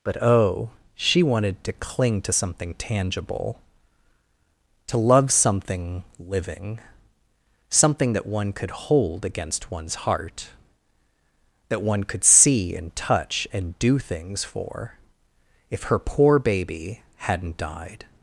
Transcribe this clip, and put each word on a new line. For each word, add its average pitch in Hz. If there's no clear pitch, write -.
But -
oh, 113
she -
wanted 110
to 104
cling 117
to -
something 87
tangible, -
to 123
love 127
something 90
living, 90
something 147
that 101
one 101
could -
hold 107
against 82
one's 80
heart, 85
that 104
one 104
could 98
see 98
and 85
touch -
and 90
do 131
things 90
for. -
If -
her 107
poor 147
baby 90
hadn't 87
died 82